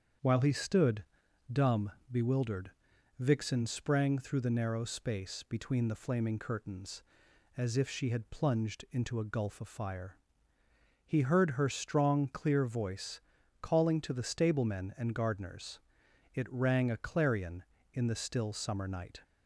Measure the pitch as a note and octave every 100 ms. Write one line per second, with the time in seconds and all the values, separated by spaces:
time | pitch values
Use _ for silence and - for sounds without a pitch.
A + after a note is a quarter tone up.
0 | _ _ C3 B2+ C#3+ C#3 - G3 C#3 G#2+
1 | - _ _ _ - A#2+ C3+ A2 G#2 -
2 | - B2 A#2 C3+ A#2 F#2+ F#2 _ _ _
3 | _ - B2+ D3 - B2+ A#2 - - C#3+
4 | C#3 C#3 - C#3 B2 A#2 A2+ A2+ A#2 -
5 | - G#2 F#2+ - - A2+ - C3 A#2 A2
6 | - A#2+ A2+ A2 - A2+ - F#2 G2 -
7 | _ _ _ _ _ - B2 A#2+ C3 -
8 | C3 A#2 - - D3+ A2+ A2 - - B2
9 | A#2 A#2 G#2+ A#2 G#2 - G#2+ - G2+ F#2
10 | F#2 - _ _ _ _ _ _ _ _
11 | _ D#3 C3 F3+ F3+ B2 C#3 - - D3+
12 | C#3+ C#3+ C#3 - D#3 C#3+ B2+ A#2 G2+ F#2+
13 | - - _ _ _ _ - E3 E3 D#3+
14 | - B2 A#2 - E3 D3 A#2 F#2+ F#2+ -
15 | A#2 A2+ A2+ G2+ F2 F2 - - _ _
16 | _ _ _ - B2+ B2+ C3 B2+ B2 A2+
17 | - F3 D3+ A2 F2 F2 - _ _ -
18 | A#2+ A2 - B2+ G#2+ G#2 - G2+ F#2+ F#2
19 | F2 - _ _